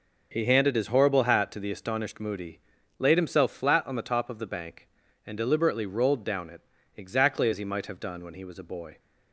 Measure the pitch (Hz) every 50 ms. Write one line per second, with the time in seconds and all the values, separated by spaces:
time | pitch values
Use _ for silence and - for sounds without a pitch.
0 | _ _ _ _ _ _ - 117 110 113 127 135 139 143 123 113 101 104 117 131
1 | 139 143 135 135 117 123 120 107 101 - - 104 98 101 98 - _ 117 110 110
2 | 110 101 - - 107 107 104 92 87 82 82 _ _ _ _ _ _ _ _ _
3 | 131 139 160 170 170 - - 156 135 117 - - - 139 151 160 - - 131 120
4 | - - 123 120 120 - 117 107 113 92 101 90 82 82 - - _ _ _ _
5 | _ _ _ _ _ 107 110 104 113 123 147 151 160 156 104 113 107 95 92 110
6 | 123 135 143 123 101 110 101 92 87 82 85 85 _ _ _ _ _ _ _ -
7 | 95 92 101 127 135 143 - - 131 113 104 98 104 101 101 101 - - 95 87
8 | - 98 87 87 87 85 80 92 95 90 87 98 87 85 95 87 85 78 76 _
9 | _ _ _ _ _ _